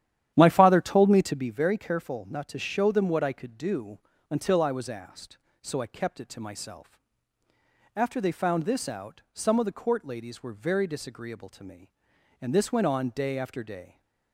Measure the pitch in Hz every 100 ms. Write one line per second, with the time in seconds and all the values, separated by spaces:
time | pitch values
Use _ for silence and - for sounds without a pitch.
0 | _ _ _ - 165 - 185 180 - 196
1 | 196 196 - 139 127 107 165 214 - 170
2 | - 123 95 143 143 135 - - 202 214
3 | 196 160 143 131 123 113 170 170 104 107
4 | _ _ _ 147 - 185 151 131 123 104
5 | 92 - - - _ _ - 139 117 -
6 | 185 - 120 - 107 101 - 85 - _
7 | _ _ _ _ _ _ _ _ _ 202
8 | 240 262 190 - 180 170 156 135 - 104
9 | 101 - _ - - 226 214 - 233 233
10 | 143 120 117 117 127 104 139 196 190 147
11 | - 113 117 110 95 - 98 85 87 _
12 | _ _ _ _ 127 170 - 240 175 135
13 | 127 127 139 135 131 127 107 95 90 _
14 | _ _ _